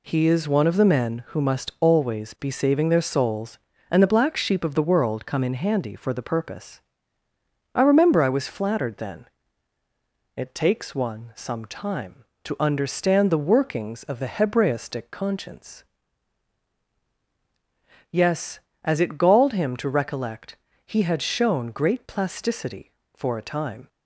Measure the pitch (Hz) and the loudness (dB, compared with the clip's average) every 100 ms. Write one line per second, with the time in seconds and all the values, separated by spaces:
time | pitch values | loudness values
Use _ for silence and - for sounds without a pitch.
0 | - 160 160 165 156 143 160 180 208 143 | -2 0 2 2 2 2 4 4 4 4
1 | 117 117 - 156 139 131 - _ 165 165 | 0 -4 -6 -2 0 -2 -6 _ 4 4
2 | 127 110 107 - 139 - 139 139 160 170 | 2 -4 -8 -8 -8 -2 0 2 2 0
3 | - 151 120 107 113 - _ _ _ 196 | 0 0 0 -2 -10 -16 _ _ _ 2
4 | 190 220 285 - - 190 160 143 151 180 | 4 4 2 -2 -2 -2 0 -2 2 2
5 | 120 110 - 135 127 127 190 214 120 98 | 2 -4 -4 -2 -2 -2 -2 -2 -4 -8
6 | - 123 - 165 - 98 - - _ _ | -6 -6 -4 -4 -4 -14 -16 -20 _ _
7 | _ _ _ _ _ _ _ - 269 294 | _ _ _ _ _ _ _ 2 6 6
8 | 339 190 135 135 - - 196 214 123 104 | 6 6 2 0 -6 -6 -4 -2 -4 -6
9 | 104 82 - _ _ _ _ _ _ _ | -10 -10 -18 _ _ _ _ _ _ _
10 | _ _ _ - 123 - 165 220 - 139 | _ _ _ -10 -10 0 0 0 -4 -4
11 | 120 110 117 - - 117 110 - 202 170 | -4 -4 -14 -14 -8 -8 -8 -8 -6 -6
12 | 95 - _ _ - 143 151 143 139 - | -8 -14 _ _ -10 -2 0 0 -4 -2
13 | 190 196 202 160 147 240 269 120 107 117 | 2 4 4 2 4 2 2 -4 -6 -10
14 | - 123 123 - 214 233 190 117 - 117 | -10 -8 -6 -2 0 2 2 0 -6 -12
15 | - - 196 196 - - - - _ _ | -12 -6 -4 -4 -8 -16 -20 -20 _ _
16 | _ _ _ _ _ _ _ _ _ _ | _ _ _ _ _ _ _ _ _ _
17 | _ _ _ _ _ _ _ _ _ _ | _ _ _ _ _ _ _ _ _ _
18 | _ 170 175 165 - - _ _ - 151 | _ 0 2 0 -8 -16 _ _ -2 0
19 | 175 151 175 214 277 214 139 123 143 143 | 0 2 4 6 4 0 -2 -4 -2 -2
20 | 139 139 123 110 - - _ _ _ 220 | -2 -6 -8 -10 -18 -20 _ _ _ -2
21 | 175 160 - - 240 151 117 110 156 254 | 0 -2 -4 0 0 0 -4 -2 0 0
22 | - - 190 - - - - 95 - _ | -6 -6 -6 -4 -6 -4 -8 -10 -16 _
23 | _ _ 131 113 - 151 147 107 143 _ | _ _ -4 -4 -6 -6 -6 -10 -18 _